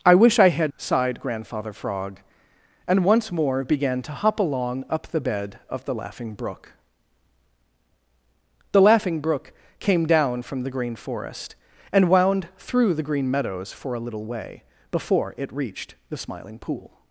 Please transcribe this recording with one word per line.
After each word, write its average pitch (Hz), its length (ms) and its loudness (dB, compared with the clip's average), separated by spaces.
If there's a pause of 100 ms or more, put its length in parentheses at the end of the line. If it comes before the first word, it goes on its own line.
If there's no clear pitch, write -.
"I 180 120 8
wish 220 240 6
I 190 100 8
had," 151 280 0
sighed 127 440 -2
Grandfather 110 520 -6
Frog, 98 460 -6 (720)
and 185 160 2
once 220 260 2
more 139 320 0
began 131 400 -2
to - 80 -12
hop 214 300 0
along 131 480 -2
up 160 180 -4
the 156 140 -2
bed 104 480 -4
of 127 160 -8
the 131 100 -4
Laughing 107 400 -8
Brook. 98 380 -10 (2000)
The 196 80 6
Laughing 190 400 4
Brook 151 320 -4 (260)
came 170 280 2
down 135 360 2
from 131 200 -6
the 131 80 -6
Green 120 260 -4
Forest 110 580 -10 (380)
and 196 160 6
wound 185 480 4
through 233 380 0
the 151 80 -2
Green 139 280 -2
Meadows 101 400 -2
for 127 240 -8
a 117 60 -4
little 110 240 -6
way 104 400 -10 (260)
before 151 460 0
it 135 160 -8
reached 123 420 -6 (140)
the 151 80 -8
Smiling 98 420 -10
Pool. 104 400 -8 (120)